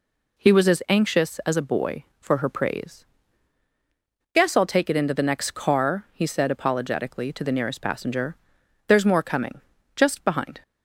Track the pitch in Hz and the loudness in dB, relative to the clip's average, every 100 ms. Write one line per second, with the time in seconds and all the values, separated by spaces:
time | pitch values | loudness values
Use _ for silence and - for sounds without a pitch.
0 | _ _ _ _ 202 196 185 175 - 202 | _ _ _ _ 4 6 4 2 2 0
1 | 214 175 160 - - 160 139 113 - - | 2 0 -2 -4 -4 -4 -2 -2 -2 -6
2 | _ _ - 143 135 - - - - - | _ _ -2 -2 -2 -2 -4 -4 -10 -18
3 | _ _ _ _ _ _ _ _ _ _ | _ _ _ _ _ _ _ _ _ _
4 | _ _ _ 320 359 233 185 185 175 151 | _ _ _ 0 2 2 2 0 0 0
5 | 147 143 143 139 - - - 139 135 190 | 0 0 0 -2 -6 -4 0 2 0 -2
6 | - _ 165 - 139 135 135 127 123 98 | -10 _ -4 -2 -2 0 -2 -2 -4 -6
7 | 127 - 127 - 139 131 113 - 98 - | -6 -8 -10 -6 -4 -2 -4 -6 -6 -6
8 | 127 127 135 - _ _ _ _ - 208 | -6 -6 -8 -10 _ _ _ _ 2 4
9 | 202 175 - 139 120 - _ _ _ - | 6 2 0 -4 -6 -10 _ _ _ 0
10 | 285 - - 147 - - _ _ | 2 2 -2 -2 -8 -16 _ _